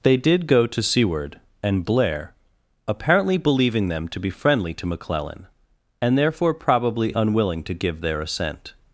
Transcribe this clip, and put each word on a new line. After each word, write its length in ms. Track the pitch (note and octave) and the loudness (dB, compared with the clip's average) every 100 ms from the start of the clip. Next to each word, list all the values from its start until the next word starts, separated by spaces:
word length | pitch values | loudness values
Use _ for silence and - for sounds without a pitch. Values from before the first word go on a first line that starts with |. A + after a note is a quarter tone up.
They 140 | C3 C3 | 4 4
did 300 | D3+ F3+ D#3+ | 4 0 4
go 180 | B2+ A#2 | 4 4
to 140 | - | -2
Seward 580 | G#2+ B2 G#2+ D#2 D2 - _ _ | 0 2 2 0 -6 -14 _ _
and 240 | G#2 G2 | -2 0
Blair, 480 | F2 A#2 G#2 D2 D2+ _ _ _ _ _ - | 2 0 0 -2 -10 _ _ _ _ _ -8
apparently 480 | G#2 D3 F#3 F#3+ F#3 | -6 2 2 2 0
believing 500 | D3+ C3+ B2 A2 F#2+ | 2 2 2 2 0
them 200 | D#2+ E2 | -2 -6
to 120 | - | -6
be 100 | F#2+ | -6
friendly 420 | - D3 C#3 E2+ | -2 0 0 -2
to 120 | D#2+ F2+ | -4 -6
McClellan, 600 | E2 - D#2+ D2 - F#2 _ _ _ _ _ | -6 -4 -6 -6 -12 -18 _ _ _ _ _
and 180 | A#2+ C3 | 0 2
therefore 360 | D3+ D#3 E3+ | 0 0 -2
probably 580 | D#3+ - B2 A#2+ A2+ A2+ | 0 0 2 0 0 -2
unwilling 480 | A2+ A2 G#2+ G2+ E2 | 0 0 2 0 -2
to 100 | D#2+ | -6
give 260 | F2 F2+ D#2+ | -4 -4 -2
their 200 | E2 D#2 | -4 -4
assent. 540 | D#2 - D#2+ D2 - _ _ | -6 -4 -6 -6 -18 _ _